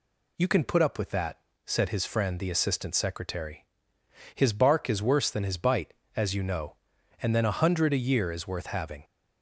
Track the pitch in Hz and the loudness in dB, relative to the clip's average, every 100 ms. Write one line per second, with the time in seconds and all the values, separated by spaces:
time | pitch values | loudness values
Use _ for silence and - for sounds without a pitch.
0 | _ _ _ - 175 185 - 175 156 - | _ _ _ -2 2 4 4 2 2 0
1 | 98 95 82 - _ _ - - 98 101 | -2 -2 -2 -8 _ _ -4 0 0 0
2 | - 113 95 90 92 85 - - 87 - | -2 -2 -2 -2 -2 -2 -2 -2 -4 -2
3 | 98 - 92 87 78 76 _ _ _ _ | -4 -4 -8 -6 -8 -12 _ _ _ _
4 | _ - - - 131 104 127 156 - 101 | _ -20 -20 0 0 4 4 4 0 0
5 | 107 143 - 107 98 90 127 120 - _ | 2 2 0 -2 -4 -2 0 0 -4 _
6 | _ - 104 95 95 87 76 _ _ _ | _ -4 -2 -2 -2 -2 -4 _ _ _
7 | _ _ 117 113 113 98 165 170 156 139 | _ _ 0 2 2 2 2 2 2 0
8 | 123 127 90 85 95 90 - 98 80 73 | 2 0 0 -4 -4 -6 -4 -6 -6 -10
9 | - _ _ _ | -16 _ _ _